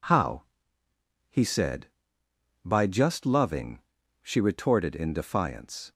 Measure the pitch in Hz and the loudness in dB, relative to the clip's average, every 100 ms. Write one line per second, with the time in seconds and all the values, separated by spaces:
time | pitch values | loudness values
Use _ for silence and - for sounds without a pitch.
0 | - 165 69 60 _ _ _ _ _ _ | 4 4 4 -6 _ _ _ _ _ _
1 | _ _ _ - 117 - 78 65 - _ | _ _ _ 0 0 0 -2 -4 -12 _
2 | _ _ _ _ _ _ 92 107 104 98 | _ _ _ _ _ _ 0 2 2 2
3 | 151 - 135 135 110 73 60 60 _ _ | 0 0 0 0 0 -2 -8 -14 _ _
4 | _ _ - 123 104 87 - 113 82 71 | _ _ -4 0 2 0 2 2 0 -4
5 | 80 78 - 107 82 57 60 - - | -4 -4 -2 -2 -2 -6 -14 -16 -16